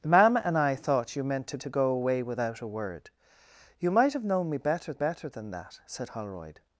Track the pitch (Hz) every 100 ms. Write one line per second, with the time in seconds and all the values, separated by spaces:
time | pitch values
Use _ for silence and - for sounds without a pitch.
0 | 151 175 220 240 180 165 143 135 - 135
1 | 120 143 135 135 127 135 143 135 131 127
2 | 127 127 123 120 117 113 113 107 101 82
3 | - _ _ _ _ - - _ 175 202
4 | 277 269 214 190 170 143 147 165 - 131
5 | 147 170 147 117 107 90 82 - - -
6 | 123 117 104 92 80 76 _